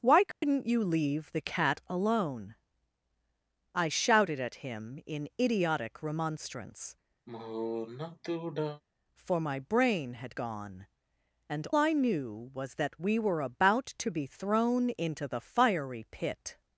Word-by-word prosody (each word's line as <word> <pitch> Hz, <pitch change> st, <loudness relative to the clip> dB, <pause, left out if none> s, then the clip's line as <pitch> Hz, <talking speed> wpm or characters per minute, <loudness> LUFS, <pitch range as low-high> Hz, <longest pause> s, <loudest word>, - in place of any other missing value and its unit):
"Why 290 Hz, -, +9 dB
couldn't 285 Hz, -9 st, -1 dB
you 235 Hz, -1 st, +3 dB
leave 155 Hz, -4 st, 0 dB
the 160 Hz, -3 st, -3 dB
cat 135 Hz, +2 st, +2 dB
alone?" 180 Hz, -, -1 dB, 1.2 s
I 175 Hz, -2 st, +3 dB
shouted 200 Hz, -, +5 dB
at 125 Hz, +2 st, -6 dB
him 120 Hz, +2 st, -8 dB
in 150 Hz, -2 st, -6 dB
idiotic 175 Hz, -, +1 dB
remonstrance, 155 Hz, 0 st, -5 dB, 2.2 s
for 180 Hz, -2 st, -1 dB
my 145 Hz, -4 st, -2 dB
brain 185 Hz, -, +2 dB
had 125 Hz, +1 st, -11 dB
gone, 105 Hz, -6 st, -7 dB, 0.6 s
and 150 Hz, +1 st, -4 dB
I 300 Hz, +2 st, +6 dB
knew 135 Hz, -, 0 dB
was 135 Hz, -1 st, -7 dB
that 150 Hz, 0 st, -2 dB
we 210 Hz, +6 st, +2 dB
were 195 Hz, -9 st, +1 dB
about 190 Hz, -, +4 dB
to 230 Hz, -, -2 dB
be 155 Hz, -5 st, -3 dB
thrown 235 Hz, -, +2 dB
into 155 Hz, -7 st, -4 dB
the 120 Hz, -2 st, -5 dB
fiery 145 Hz, -, +2 dB
pit. -, -, -6 dB
160 Hz, 120 wpm, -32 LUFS, 135-220 Hz, 2.2 s, Why